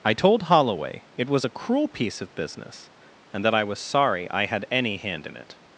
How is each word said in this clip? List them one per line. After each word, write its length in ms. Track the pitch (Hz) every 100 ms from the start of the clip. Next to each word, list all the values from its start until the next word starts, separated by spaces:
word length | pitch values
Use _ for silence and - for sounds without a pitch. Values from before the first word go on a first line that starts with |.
I 100 | 110
told 300 | 110 190 226
Holloway 640 | 165 165 131 90 67 - -
it 140 | - 127
was 160 | 139
a 60 | 127
cruel 380 | - - 262 302
piece 340 | - 110 -
of 120 | 95
business, 560 | - 78 - 53 - - - - - -
and 120 | 101
that 80 | 107
I 100 | 110
was 160 | 104 101
sorry 500 | - 143 139 90 92
I 140 | 95
had 200 | 101 107 -
any 260 | 127 120 98
hand 300 | 104 80 69
in 80 |
it. 220 | 62 - - -